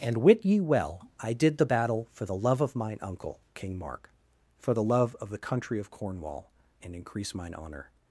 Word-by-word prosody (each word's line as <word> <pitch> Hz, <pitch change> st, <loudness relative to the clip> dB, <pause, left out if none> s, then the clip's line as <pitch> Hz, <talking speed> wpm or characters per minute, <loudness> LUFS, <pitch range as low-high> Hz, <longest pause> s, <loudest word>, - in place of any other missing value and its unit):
And 115 Hz, 0 st, -1 dB
wit 215 Hz, -, +8 dB
ye 200 Hz, +2 st, +5 dB
well 145 Hz, -, 0 dB
I 115 Hz, 0 st, -3 dB
did 155 Hz, +5 st, +3 dB
the 155 Hz, -, +7 dB
battle 115 Hz, -3 st, +1 dB
for 110 Hz, -, -7 dB
the 95 Hz, -2 st, -5 dB
love 125 Hz, +8 st, +2 dB
of 145 Hz, -2 st, +1 dB
mine 110 Hz, -4 st, -5 dB
uncle, 95 Hz, -1 st, -10 dB
King 95 Hz, -1 st, -9 dB
Mark, 70 Hz, -8 st, -11 dB, 0.5 s
for 125 Hz, -, 0 dB
the 115 Hz, -3 st, +2 dB
love 120 Hz, +2 st, +3 dB
of 110 Hz, -2 st, -10 dB
the 105 Hz, -, -7 dB
country 120 Hz, -2 st, -3 dB
of 100 Hz, -1 st, -9 dB
Cornwall, 95 Hz, -8 st, -10 dB, 0.3 s
and 90 Hz, -, -13 dB
increase 100 Hz, +4 st, -8 dB
mine 85 Hz, -3 st, -9 dB
honour." 75 Hz, -4 st, -13 dB
110 Hz, 205 wpm, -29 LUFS, 95-125 Hz, 0.5 s, wit